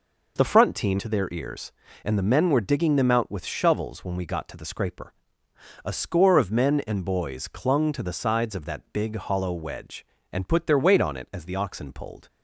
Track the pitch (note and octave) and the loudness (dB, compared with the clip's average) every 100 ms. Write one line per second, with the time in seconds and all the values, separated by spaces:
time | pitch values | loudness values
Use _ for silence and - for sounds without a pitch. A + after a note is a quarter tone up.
0 | _ _ _ - C3+ A3 A3 - G#2 F#2+ | _ _ _ 0 4 6 6 2 0 0
1 | A2 G#2+ F#2+ F2 A#1+ A1+ - _ _ - | 0 -2 -2 -4 -6 -10 -14 _ _ -10
2 | - G#2+ F#2+ C3+ F3+ C3+ G2 C#3+ E3 C#3+ | -2 0 4 4 4 2 2 0 2 4
3 | B2+ B2 - F#2+ - - F3 A#2+ C#2 - | 4 4 2 -6 -6 0 2 2 -4 -8
4 | F#2 F2+ F2 F2 - E2 D#2 - F#2+ - | -6 -6 -4 -4 -6 -12 -12 -4 -4 -4
5 | - _ _ _ _ _ - - - G2+ | -16 _ _ _ _ _ -20 -10 -6 -4
6 | - F3 F#3+ E3+ F#2 A2+ C3+ D3 - G2+ | 0 4 6 6 4 2 2 0 -2 -4
7 | F2+ F#2 D2+ C2 - - B2 C#3+ D#3 C#3+ | 0 -2 -2 -6 -10 -4 0 2 0 -2
8 | F2+ - A2+ A2+ A#2 F#2+ D#2+ D2+ _ G#2 | -6 -4 -2 0 -2 -4 -6 -10 _ -4
9 | G#2+ G#2+ - G2 F#2 F2 D#2 B1+ G#1+ - | -4 -6 -2 -2 0 -4 -6 -10 -12 -18
10 | _ _ _ F#2+ F#2+ E3 - C#3+ D3+ G3 | _ _ _ -6 0 0 2 2 4 4
11 | E2 C2+ B1 F2+ E2+ F#2 G2 - C#2+ - | 2 -2 -8 -10 -6 -4 -4 -6 -12 -10
12 | G1+ G1+ - _ | -12 -12 -20 _